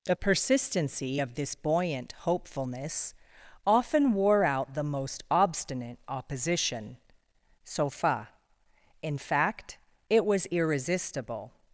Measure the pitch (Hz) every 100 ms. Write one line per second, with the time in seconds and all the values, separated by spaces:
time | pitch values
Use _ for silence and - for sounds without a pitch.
0 | - 180 208 190 - 269 - 190 147 -
1 | 131 139 131 123 139 - 151 165 180 135
2 | 123 - - 175 - - 131 123 156 -
3 | - - _ - - - 196 226 247 302
4 | 285 202 196 208 170 135 139 139 147 139
5 | 135 - - 165 196 156 - 127 120 120
6 | - 135 - 135 156 175 - 120 110 123
7 | _ _ _ _ _ _ - - 143 -
8 | 165 117 104 _ _ _ _ _ _ _
9 | 156 143 - 143 165 - - - _ _
10 | _ 220 202 196 - 175 160 143 127 180
11 | - 139 113 113 110 _ _